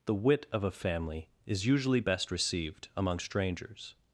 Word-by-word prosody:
The 110 - +1
wit 140 +8 +4
of 110 -2 -1
a 100 - +1
family 80 -4 -4 0.2
is 105 0 -2
usually 130 -2 +5
best 95 -6 +1
received 90 -3 -1
among 90 -3 0
strangers. 95 -1 -4
95 Hz, 160 wpm, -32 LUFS, 90-110 Hz, 0.2 s, usually